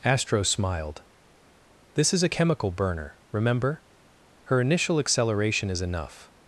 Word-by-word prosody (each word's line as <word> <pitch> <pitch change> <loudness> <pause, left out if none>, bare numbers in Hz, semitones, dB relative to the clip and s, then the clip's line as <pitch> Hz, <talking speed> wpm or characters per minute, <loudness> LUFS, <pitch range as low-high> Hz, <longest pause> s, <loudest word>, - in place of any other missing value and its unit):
Astro 120 -3 +2
smiled. 95 -6 -1 0.9
"This 150 +1 +4
is 190 -2 +2
a 175 - +4
chemical 160 - +1
burner, 85 -5 -4
remember? 120 +7 0 0.6
Her 130 -1 +2
initial 165 +3 +2
acceleration 110 -5 +1
is 90 0 -3
enough. 90 -4 -8
110 Hz, 120 wpm, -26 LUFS, 95-135 Hz, 0.9 s, This